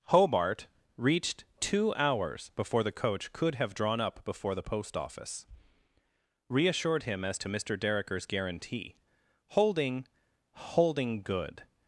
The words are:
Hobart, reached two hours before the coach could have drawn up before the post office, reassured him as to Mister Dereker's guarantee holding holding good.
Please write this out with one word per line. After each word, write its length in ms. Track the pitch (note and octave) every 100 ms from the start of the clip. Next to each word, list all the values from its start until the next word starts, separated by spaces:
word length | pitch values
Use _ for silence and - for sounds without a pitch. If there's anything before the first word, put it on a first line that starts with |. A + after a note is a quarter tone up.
Hobart, 600 | - E3+ F#3+ G2+ F2 G#2 - _ _ -
reached 480 | B2 E3+ - - - _
two 340 | - G3+ G#3+
hours 560 | - D3 A#2+ E2+ - -
before 280 | - G#2+ A#2
the 80 | G#2+
coach 400 | - A#2+ G2 -
could 220 | - E3
have 200 | B2+ A#2
drawn 260 | G2 G#2+ A2+
up 240 | G#2 -
before 300 | - - G2+
the 80 | F#2
post 340 | - G#2+ G2+ -
office, 500 | C#2 - - - - - - _ _ _ _ _ _ _ _
reassured 540 | B2+ F3+ - E3 D#3
him 200 | B2+ F#2+
as 140 | F#2+ -
to 100 | G2
Mister 280 | G2+ - G2+
Dereker's 480 | G#2+ G#2 - F#2
guarantee 760 | - G2 F#2+ E2+ - A#2+ - _ _ _ _ _ _
holding 600 | - G#3+ F3 C3+ B2+ B2+ _ _ _ _
holding 680 | - - - E3+ C#3+ B2 A2
good. 420 | G2 F#2+ D2 - - _